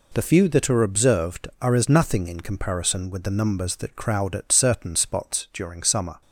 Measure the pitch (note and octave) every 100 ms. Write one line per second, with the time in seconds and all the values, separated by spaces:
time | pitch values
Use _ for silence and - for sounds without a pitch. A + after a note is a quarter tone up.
0 | _ - - E3 G3 C#3+ - A#2+ A2 G2
1 | B2+ G2 E2+ - - _ B2 B2 A#2 D3+
2 | D#3 G#2 F2 E2+ - G2 - F2+ F2 F#2+
3 | F#2 F#2+ G2 G2 G#2+ F#2+ F2+ - - -
4 | - G2+ G2 G2+ - - B2+ - F2+ E2
5 | - F#2+ - - - - F2+ F2 - A2
6 | F2+ D#2 _